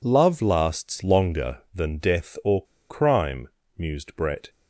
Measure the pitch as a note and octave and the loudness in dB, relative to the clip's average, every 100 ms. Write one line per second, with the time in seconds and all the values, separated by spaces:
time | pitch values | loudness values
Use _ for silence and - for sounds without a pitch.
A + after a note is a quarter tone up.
0 | B2 C3 F3 E3+ G#2+ E2+ D#2+ - - - | 2 4 4 2 2 2 2 -2 -12 -8
1 | F#2 F#2+ F#2 D#2 B1 - _ - D#2+ D#2 | 2 4 4 -2 -6 -8 _ -6 -4 -2
2 | F#2+ F2 - - G2+ G2 _ _ _ - | 0 0 -4 -6 0 0 _ _ _ -2
3 | D3+ B2 D2+ C2 A#1+ _ _ - E2 D2 | 2 2 0 -6 -12 _ _ -8 -6 -6
4 | - - D#2 C#2+ - _ | -10 -6 -4 -4 -10 _